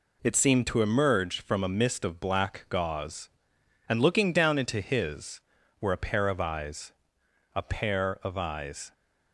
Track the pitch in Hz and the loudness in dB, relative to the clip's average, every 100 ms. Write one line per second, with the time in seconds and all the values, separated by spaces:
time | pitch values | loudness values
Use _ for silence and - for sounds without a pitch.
0 | _ _ 120 - 143 127 113 123 107 120 | _ _ -2 2 4 4 4 2 2 4
1 | 147 107 90 - - 104 95 98 123 - | 4 4 0 -6 -4 -2 0 2 0 0
2 | 98 85 95 95 98 - - 92 85 76 | -6 -4 -2 0 0 -4 -4 -2 -2 -4
3 | 78 - - _ _ _ _ _ - 113 | -8 -12 -18 _ _ _ _ _ -4 4
4 | 151 196 196 165 160 147 123 107 - 127 | 4 4 2 2 2 2 -2 -4 -2 -2
5 | 82 71 - - _ _ _ _ 104 90 | -2 -6 -14 -18 _ _ _ _ -4 -2
6 | - 110 101 92 85 78 73 78 - _ | -2 0 0 0 -4 -4 -6 -10 -16 _
7 | _ _ _ _ _ 98 - - 110 98 | _ _ _ _ _ -8 -6 -4 0 0
8 | 95 95 101 92 85 76 71 - - _ | 0 -2 -6 -4 -4 -6 -8 -10 -16 _
9 | _ _ _ | _ _ _